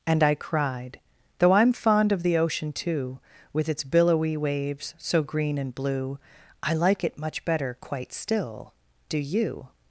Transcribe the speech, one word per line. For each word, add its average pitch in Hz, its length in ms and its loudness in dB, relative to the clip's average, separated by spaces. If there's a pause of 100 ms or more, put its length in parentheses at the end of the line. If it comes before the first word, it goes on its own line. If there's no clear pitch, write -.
And 160 180 2
I 147 120 4
cried, 127 640 -4 (400)
'Though 180 140 6
I'm 233 200 6
fond 214 380 2
of 180 120 0
the 170 140 2
ocean, 156 360 -2
too, 135 460 -4 (340)
With 151 140 0
its 156 160 -4
billowy 160 540 4
waves, 143 600 -4
so - 260 0
green 147 340 -2
and 135 180 -4
blue, 135 420 -4 (460)
I 156 100 -2
like 175 300 2
it 170 140 -4
much - 260 -6
better 143 380 -2
quite - 320 -8
still, 120 600 -6 (360)
do 156 80 -2
you? 147 500 -2 (240)